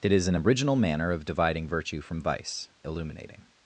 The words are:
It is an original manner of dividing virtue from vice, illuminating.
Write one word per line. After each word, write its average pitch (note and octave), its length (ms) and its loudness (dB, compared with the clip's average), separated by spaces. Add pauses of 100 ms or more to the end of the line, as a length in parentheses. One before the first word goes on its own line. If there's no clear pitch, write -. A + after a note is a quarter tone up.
It G#2 100 2
is F#2 160 6
an F2+ 80 4
original B2+ 440 2
manner E2+ 340 2
of D#2 140 -2
dividing D#2+ 420 0
virtue D#2+ 320 -4
from D#2+ 220 -8
vice, - 480 -6 (120)
illuminating. - 640 -10 (180)